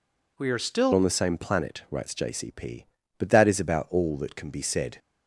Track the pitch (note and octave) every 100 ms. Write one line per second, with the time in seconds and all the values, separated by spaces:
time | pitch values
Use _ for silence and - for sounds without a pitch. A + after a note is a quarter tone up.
0 | _ _ _ _ C3+ A#2 - - C4 F#2+
1 | F#2 - F2+ E2+ - F#2+ D2+ - - C#2
2 | - - - - - - - A#1 _ _
3 | _ _ F#2+ A2+ G#2 G2+ E2 D#2 - F2+
4 | E2+ C#2+ C#2+ - D#2 C#2+ - - B1+ -
5 | _ _